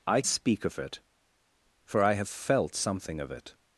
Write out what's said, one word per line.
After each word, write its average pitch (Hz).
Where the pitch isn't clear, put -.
I 110
speak -
of 85
it, -
for 107
I 101
have 101
felt -
something 95
of 67
it. -